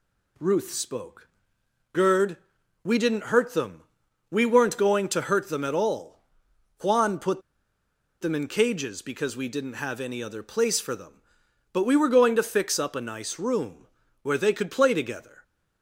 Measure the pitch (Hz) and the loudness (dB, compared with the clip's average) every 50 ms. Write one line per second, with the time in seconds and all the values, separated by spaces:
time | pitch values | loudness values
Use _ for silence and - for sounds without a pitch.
0 | _ _ _ _ _ _ _ _ 147 180 202 175 - - - - - - 139 117 | _ _ _ _ _ _ _ _ 0 2 2 2 0 -4 -8 -8 -8 -6 -8 -10
1 | 90 80 _ - - _ _ _ _ _ _ _ _ _ _ _ _ _ - 165 | -10 -12 _ -20 -20 _ _ _ _ _ _ _ _ _ _ _ _ _ 0 2
2 | 190 190 185 185 196 196 165 _ _ _ _ _ _ _ _ _ _ 175 233 233 | 4 4 4 4 2 0 -2 _ _ _ _ _ _ _ _ _ _ 0 0 2
3 | 226 240 226 208 - - 214 240 240 240 - 165 127 101 87 78 - _ _ _ | 2 2 0 0 -2 4 4 4 4 4 -2 -2 -2 -2 -10 -18 -20 _ _ _
4 | _ _ _ _ _ _ 165 208 240 233 226 247 240 208 - - 202 202 202 202 | _ _ _ _ _ _ 0 2 2 6 6 6 6 6 2 2 2 2 4 2
5 | 196 180 - 175 139 - 196 196 - - 156 139 143 139 143 165 214 220 156 107 | 0 0 -2 -4 0 0 0 0 0 -4 -6 -6 -4 -2 -2 0 0 0 -2 -4
6 | 85 80 _ _ _ _ _ _ _ _ _ _ _ _ _ _ - 185 214 233 | -8 -16 _ _ _ _ _ _ _ _ _ _ _ _ _ _ -2 0 2 2
7 | 226 208 190 151 - 185 185 190 _ _ _ _ _ _ _ _ _ _ _ _ | 2 0 -2 -4 -2 -4 -4 -4 _ _ _ _ _ _ _ _ _ _ _ _
8 | _ _ _ _ - 165 160 147 147 127 - 208 226 240 220 165 139 117 98 - | _ _ _ _ -4 -4 -2 -2 -4 -4 2 2 2 2 2 -4 -6 -8 -10 -10
9 | - 143 123 - 151 135 110 127 135 123 117 147 135 131 117 110 143 135 123 117 | -12 -12 -8 -6 -8 -8 -6 -6 -8 -6 -6 -8 -8 -8 -10 -8 -8 -8 -6 -8
10 | 131 127 123 120 117 107 107 107 104 - - 220 233 233 - - - - 123 95 | -8 -8 -8 -8 -10 -10 -10 -12 -14 -8 -2 0 0 0 0 -4 -4 -6 -10 -10
11 | 90 80 _ _ _ _ _ _ _ _ _ _ _ _ _ 180 190 240 277 294 | -10 -20 _ _ _ _ _ _ _ _ _ _ _ _ _ -2 2 4 4 4
12 | 302 269 233 254 247 233 226 226 220 - - 208 190 - - - 143 143 - 131 | 4 6 6 6 6 6 4 2 0 2 -2 -2 0 0 -2 -2 -4 -4 -6 -8
13 | 120 113 110 110 107 - - - 185 247 254 202 139 101 87 - - _ _ _ | -8 -8 -10 -10 -10 -10 -10 -6 -2 -2 0 0 -2 -4 -10 -18 -20 _ _ _
14 | _ _ _ _ _ 139 143 135 175 214 208 - 208 170 - - 269 269 226 160 | _ _ _ _ _ -2 -2 2 2 0 2 0 -4 -4 2 2 2 4 4 0
15 | 123 110 110 90 - - - - _ _ _ _ _ _ _ _ | -2 -6 -8 -12 -14 -20 -20 -20 _ _ _ _ _ _ _ _